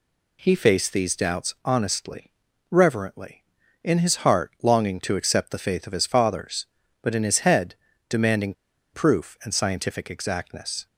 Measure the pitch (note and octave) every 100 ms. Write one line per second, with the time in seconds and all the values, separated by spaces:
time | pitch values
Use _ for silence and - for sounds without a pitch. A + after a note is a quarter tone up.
0 | _ _ _ _ - F#3 A2+ F#2+ - G2+
1 | F2+ - F#2 F2+ - - - B2+ G2 -
2 | - - _ _ _ _ _ F3 F3 A2+
3 | F#2+ - G2 - _ _ _ _ - E3+
4 | F3 - C#3+ G2 - _ A#2+ A#2 G#2 F#2
5 | - F#2+ - G#2+ - - - F2+ - F#2
6 | - B2+ A2+ F2+ - - - _ _ _
7 | A#2+ A2+ G#2+ - F3+ C#3 F2+ - _ _
8 | _ A2+ A2+ G#2+ G2+ - _ _ _ -
9 | D#3+ G2 - - A2 - G2+ F2+ - -
10 | - F2 - F2+ - D#2+ - - -